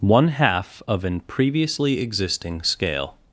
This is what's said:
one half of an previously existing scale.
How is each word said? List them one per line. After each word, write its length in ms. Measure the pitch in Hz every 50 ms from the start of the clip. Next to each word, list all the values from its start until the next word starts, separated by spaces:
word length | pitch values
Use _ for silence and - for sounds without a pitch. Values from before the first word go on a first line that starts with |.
one 280 | - 98 110 123 151 170
half 520 | 143 131 151 113 90 90 98 - - - -
of 160 | - 107 90 92
an 160 | 90 87 87
previously 800 | - - - - 131 139 143 156 156 151 - - 143 139 135 -
existing 640 | 123 117 107 98 95 87 - - - 87 85 82 82
scale. 560 | - - - 95 87 73 69 69 - - _ _ _